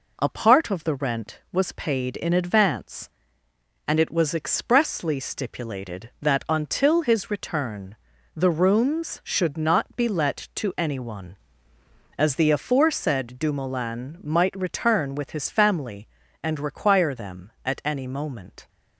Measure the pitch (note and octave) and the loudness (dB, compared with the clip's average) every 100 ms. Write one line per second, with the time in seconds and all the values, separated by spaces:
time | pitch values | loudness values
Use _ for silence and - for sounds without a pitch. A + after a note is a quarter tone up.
0 | _ - C#3 - - C4+ - F3+ - C#3 | _ -4 -4 2 6 6 4 -2 -2 -2
1 | C3 A#2 A2+ - _ F#3 F#3+ - - C3+ | -2 -2 -6 -14 _ -2 -2 -4 -2 -2
2 | B2+ A#2 E3+ F3+ F3 A3 G3 A2+ - - | -2 -4 0 0 2 2 2 0 -8 -16
3 | - _ _ _ _ _ _ _ - D3 | -16 _ _ _ _ _ _ _ -2 2
4 | D#3+ E3 D#3 E3 - - - B3+ - - | 2 2 0 -2 -4 -6 2 2 2 -4
5 | E3+ C#3 - - B2 - A#2 G2+ F#2+ F2+ | -4 -4 -6 -8 -8 -6 -8 -6 -8 -10
6 | A#2 _ D3 - - D#3 D3+ - C#4+ E4 | -10 _ 0 0 0 -2 -2 2 4 4
7 | C#4 A3+ - G3+ - D#3 B2+ G#2 F#2+ A2 | 2 0 0 -8 -4 -4 -2 -6 -10 -14
8 | _ _ _ - F3+ D#3 F#3 G#3+ B3+ D#4+ | _ _ _ 0 2 4 4 4 2 0
9 | E4 - - - E3 D3 D#3 F#3+ - - | -6 -12 -6 0 0 0 2 2 0 -2
10 | A#3 F#3 D3 - - - G#3 - D#3+ C3+ | 0 2 0 -2 -10 -4 -4 -2 -4 -4
11 | A#2 G#2 F2+ - _ _ _ _ _ _ | -6 -8 -10 -16 _ _ _ _ _ _
12 | _ - D3+ C3+ D#3 D3 - B3+ D#4 - | _ 0 0 4 2 2 2 4 4 2
13 | F3+ C#3 B2 B2+ D#3 C#3+ C3+ C3 A#2 A#2 | 0 0 -2 -4 -2 -2 -2 -4 -4 -4
14 | B2+ E3 D3 D#3+ F#3 G3 F#3 - A#3 G#3 | -8 -10 0 2 2 0 -6 0 2 2
15 | C#3 C#3 C#3+ D3+ - - G#3+ F3+ B2+ G2+ | 0 -4 -4 -6 -2 2 4 2 -4 -10
16 | - _ _ _ D#3+ D3+ C#3+ - G#3 G3 | -14 _ _ _ -4 -2 -4 0 2 4
17 | D#3+ A#2+ G2+ F2+ F#2 _ - C#3 D3+ C#3+ | 2 -2 -8 -10 -14 _ -6 -4 -4 -4
18 | C3 C3 D3+ A#2 F2+ - - _ _ | -4 -4 -6 -8 -12 -20 -20 _ _